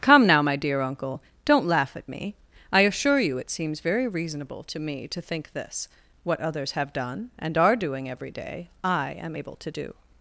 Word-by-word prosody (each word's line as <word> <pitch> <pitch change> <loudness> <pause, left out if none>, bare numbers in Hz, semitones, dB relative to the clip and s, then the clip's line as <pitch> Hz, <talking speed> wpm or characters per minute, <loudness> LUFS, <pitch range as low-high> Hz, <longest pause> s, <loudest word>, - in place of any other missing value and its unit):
"Come, 280 -2 +10
now, 160 -6 +8
my 145 -1 +2
dear 140 -1 -1
uncle, 135 0 -5 0.2
don't 290 - +6
laugh 160 -6 +2
at - - -13
me. 195 +10 -8 0.4
I 190 +1 +9
assure 275 +8 +4
you 130 - +1
it - - -9
seems 155 -2 -4
very 230 +10 +1
reasonable 160 - -6
to 160 - -8
me 145 -4 -6
to 175 - -6
think 165 -2 -7
this - - -6 0.4
what 170 -2 -1
others 155 -4 -3
have 145 -2 -3
done, 135 - -6
and 160 +1 -5
are 210 +8 +7
doing 135 - -4
every 125 -1 -9
day, 175 0 -10
I 185 -1 0
am 165 -1 -8
able - - -9
to - - -9
do." - - -9
160 Hz, 205 wpm, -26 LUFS, 140-185 Hz, 0.4 s, Come